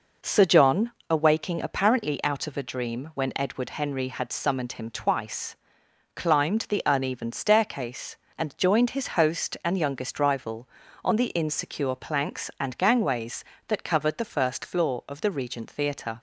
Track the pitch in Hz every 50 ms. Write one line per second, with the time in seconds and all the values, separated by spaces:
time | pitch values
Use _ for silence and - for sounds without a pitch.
0 | _ _ _ _ - - - - 190 170 - 160 139 135 139 185 226 240 _ _
1 | _ _ 165 151 147 156 156 151 - - 170 170 - 151 - - 196 214 247 247
2 | - 156 147 - - 147 143 139 - 151 135 143 131 - - 127 123 117 117 120
3 | 143 160 - 139 135 139 - - 139 131 - - 127 - - - 147 147 139 131
4 | 131 127 - - 127 - - - - 147 135 131 123 123 - - 113 113 - -
5 | - 208 180 127 110 113 - - - - - _ _ _ _ _ _ _ _ _
6 | _ _ _ - - 170 156 147 143 160 202 226 - _ 214 202 - - 143 135
7 | 135 131 127 - 117 117 - - - - 208 220 214 _ - 143 127 120 127 -
8 | - - - _ _ _ _ - 165 147 - - - 185 202 233 247 240 - 269
9 | - - - - 160 156 170 - - - - - - 170 190 185 160 143 139 -
10 | 131 - - - 147 143 139 131 - 117 113 113 123 _ - - - - - -
11 | - - 214 220 247 - - 170 160 156 - - - _ - - 147 131 127 -
12 | - - 156 143 143 180 - - - - - _ 143 127 123 - 180 208 247 247
13 | 202 147 127 120 113 120 - - - - - _ _ - 220 - _ - 170 151
14 | 139 156 151 - 226 - - 147 131 127 - - - - - 180 170 147 127 120
15 | _ - 143 147 - 208 180 143 127 120 - 120 113 - - - 147 147 143 -
16 | - 117 110 120